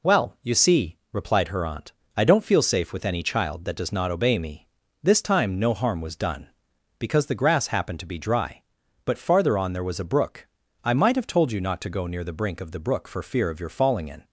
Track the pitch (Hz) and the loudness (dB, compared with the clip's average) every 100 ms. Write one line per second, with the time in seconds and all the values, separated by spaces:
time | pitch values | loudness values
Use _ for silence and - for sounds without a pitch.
0 | 175 196 117 _ 120 113 - 170 82 - | 4 4 2 _ -2 2 4 4 2 -10
1 | _ 104 - 101 85 95 82 76 - _ | _ -8 2 2 2 -2 -4 -6 -14 _
2 | _ - 110 214 - 185 - 95 85 92 | _ 0 4 4 6 2 4 0 -2 -4
3 | 101 87 - - 82 80 90 82 87 98 | -2 -2 -2 -2 -2 -4 -8 -6 -4 -2
4 | 92 85 123 113 78 76 _ _ _ _ | -2 0 0 0 -4 -10 _ _ _ _
5 | 156 214 - 190 104 92 117 110 123 87 | 2 2 2 0 0 0 0 0 -2 -2
6 | 80 76 92 69 71 _ _ _ _ _ | -6 -4 -4 -4 -12 _ _ _ _ _
7 | 110 151 143 113 135 160 - 101 90 85 | -2 0 0 0 2 2 0 -4 -4 -8
8 | 87 85 101 117 71 - _ _ _ _ | -8 -6 -2 0 -2 -10 _ _ _ _
9 | - 123 - 180 165 101 92 90 92 85 | -4 -4 2 4 4 2 0 -2 -4 -4
10 | 90 139 104 - _ _ _ _ 120 123 | -2 0 0 -6 _ _ _ _ 0 4
11 | 208 262 - 175 147 104 92 90 98 95 | 4 2 0 2 2 0 -2 -4 -4 -4
12 | 87 87 85 80 107 85 85 82 82 113 | -4 -4 -6 -4 -4 -4 -8 -6 -2 -4
13 | - 92 - 123 90 80 82 - 135 110 | -4 -8 -4 0 0 -2 -8 0 0 0
14 | 76 73 _ | -6 -12 _